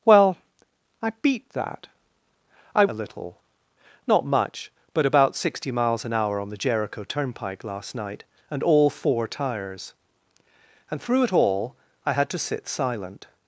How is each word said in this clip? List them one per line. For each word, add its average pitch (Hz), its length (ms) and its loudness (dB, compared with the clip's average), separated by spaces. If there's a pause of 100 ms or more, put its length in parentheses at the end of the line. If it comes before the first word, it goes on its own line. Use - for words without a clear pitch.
Well, 202 320 8 (640)
I 220 100 -4 (100)
beat 269 320 0
that. - 340 -8 (880)
I 208 120 6
a 127 60 -4
little 101 440 -10 (680)
not 202 180 2
much, 135 460 -2 (220)
but 147 120 2
about 135 300 4
sixty - 360 -4
miles 120 320 0
an 117 100 -4
hour 104 260 0
on 101 100 -6
the 104 80 -10
Jericho 110 460 -2
Turnpike 117 600 -6
last 98 320 -10
night, 104 280 -8 (260)
and 139 120 -6
all 151 280 6
four 117 380 -2
tires" 101 680 -8 (960)
And 151 120 -6
through 254 220 0
it 202 100 -2
all 110 420 0 (300)
I 139 80 -2
had 139 200 -2
to 175 80 -6
sit - 280 -8
silent. 110 600 -6 (200)